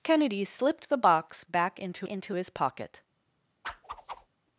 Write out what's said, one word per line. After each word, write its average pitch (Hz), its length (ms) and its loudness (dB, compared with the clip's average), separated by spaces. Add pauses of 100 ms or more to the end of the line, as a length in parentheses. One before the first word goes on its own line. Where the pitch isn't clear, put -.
Kennedy 285 400 2
slipped 277 460 -2
the 285 80 2
box 170 460 4
back 175 360 -2
into 185 280 -10
into 196 260 -8
his 180 160 -4
pocket. - 520 -6 (1600)